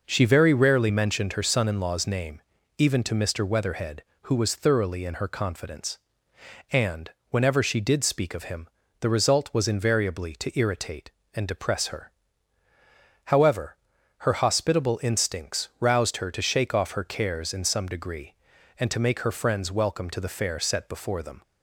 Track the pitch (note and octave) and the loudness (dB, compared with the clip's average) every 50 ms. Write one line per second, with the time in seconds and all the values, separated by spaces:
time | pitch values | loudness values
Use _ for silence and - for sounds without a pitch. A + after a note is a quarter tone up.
0 | _ - - - B2+ G#2+ C3 D3 D#3+ D#3+ D3 A#2+ C3+ C3+ C#3 B2+ A2+ A2 G#2 G#2+ | _ -4 2 4 6 6 8 8 8 6 6 6 6 6 6 4 4 2 2 2
1 | G#2+ G#2 - - G#2 F#2+ - - G2+ - - B2+ A2+ A2 G#2 G2+ F#2 F2 F2 F2 | 2 0 0 -2 -4 -4 -4 -4 -2 0 0 2 2 0 0 0 -2 -2 -2 -2
2 | - G#2 G2 F#2 E2+ D2+ D2+ D2+ _ _ _ _ _ _ _ - D3+ C#3+ C3+ B2+ | -2 -2 -2 -4 -4 -8 -12 -16 _ _ _ _ _ _ _ 2 2 2 4 2
3 | A2 - A2+ G#2+ G#2+ - - - G#2 F#2+ G#2+ A2 G2+ G2 E2+ - F#2+ D#2 D2 - | 0 0 0 0 0 0 0 -2 -2 0 0 0 0 -2 -4 -6 -8 -8 -10 -14
4 | - _ _ _ _ - C3+ A#2 A2+ G2+ - - - D3+ C#3+ A#2+ G#2 F2+ F2+ F2+ | -18 _ _ _ _ -2 0 0 0 -2 -2 0 2 2 4 4 2 -2 -4 -6
5 | F2+ F2+ E2+ - G#2 F#2+ - - G#2 F#2 E2+ - - E2+ D#2 - - - - _ | -6 -6 -4 -6 -6 -6 -4 -4 -4 -4 -4 -8 -12 -12 -12 -10 -10 -10 -10 _
6 | _ _ _ _ _ _ _ _ - - - - - _ - C3+ A2+ F#2+ E2 E2 | _ _ _ _ _ _ _ _ -20 -20 -20 -20 -8 _ 0 0 0 0 -2 -6
7 | E2 - - _ _ _ - A#2+ B2+ C3+ C3 C#3 B2 - - A#2+ G#2 C3+ C#3+ D3 | -12 -14 -18 _ _ _ 0 4 4 4 4 2 0 2 -2 0 2 2 2 2
8 | A#2+ - - - F#2+ E2+ - E2+ - - F#2 E2 D#2+ _ _ _ _ _ _ _ | 2 -2 -2 -2 -6 -6 -6 -10 -8 -8 -10 -10 -12 _ _ _ _ _ _ _
9 | - A2+ A2+ A2 - - C#3 D3 C#3+ - - A#2 G2 A2+ G#2 G2 F#2+ A2+ A2+ A2 | 0 0 2 2 4 4 4 2 2 0 -2 0 0 2 0 2 2 2 2 2
10 | G#2 F#2+ E2+ F#2+ F2 E2+ D#2 _ - C3 - D3 A#2 G#2+ F2+ - - - D#2+ C#2+ | 0 -2 -4 -6 -8 -8 -8 _ -8 -4 0 0 0 0 0 -4 -8 -10 -10 -12
11 | _ - _ _ _ _ - A2+ G#2 F#2 F#2 _ - - G2+ - - - - - | _ -20 _ _ _ _ -6 -6 -4 -4 -6 _ -2 -2 -2 -2 -2 -6 -6 -12
12 | - - _ _ _ _ _ _ _ _ _ _ _ _ _ _ _ _ _ _ | -14 -18 _ _ _ _ _ _ _ _ _ _ _ _ _ _ _ _ _ _
13 | _ _ _ _ _ - C#3+ C#3 D3+ D#3 A#2+ F#2+ D2+ - - _ _ _ _ _ | _ _ _ _ _ 4 6 6 6 6 4 2 -8 -12 -16 _ _ _ _ _
14 | _ _ _ _ - C3+ A#2 - C3 A2+ - - - - D#3+ E3 C3+ B2+ A#2 - | _ _ _ _ 0 0 0 2 2 2 2 0 0 2 0 2 2 0 -2 0
15 | - A#2+ A2+ G#2 - - - F2 D2+ - - - - - _ _ A#2+ A#2+ B2 A#2+ | 0 -2 0 0 -2 -2 -4 -8 -10 -6 -6 -6 -6 -8 _ _ 2 4 4 4
16 | A#2 - - - - - - - F#2+ - - C3 C3 - - G#2 F#2+ - - G#2 | 2 0 -2 -4 -6 -6 -4 -4 -4 0 0 0 0 2 2 0 0 0 -4 -8
17 | F#2+ _ - - A2+ F#2+ E2+ D#2+ D#2+ - - G2 F2+ - - G#2+ F#2+ F#2 F#2+ E2+ | -8 _ -4 -4 -2 -2 -2 -4 -6 -6 -6 -4 -2 -2 -2 -2 -4 -4 -8 -8
18 | - F2+ E2+ D2+ C#2 - _ _ _ _ _ _ _ _ _ - B2+ A2+ - A2+ | -6 -8 -8 -8 -12 -14 _ _ _ _ _ _ _ _ _ -4 -4 -2 0 0
19 | A#2 A#2+ B2 - - A#2 - - - A#2+ G#2+ G2 F#2+ F2+ F#2+ G#2+ G#2+ G2+ - - | 0 0 0 0 -2 -4 -4 0 0 0 0 0 -4 -4 -2 0 0 0 -2 -6
20 | F#2 F2+ - - F#2 F2+ - - G#2+ F2+ E2 D#2 - - - F#2 - _ F2 - | -10 -8 -6 -6 -8 -8 -6 -4 -4 -4 -4 -4 -2 -2 -2 -4 -4 _ -12 -8
21 | - A2+ G2 F2 D2+ D2 C#2 - _ _ _ _ | -6 -6 -4 -4 -6 -10 -14 -18 _ _ _ _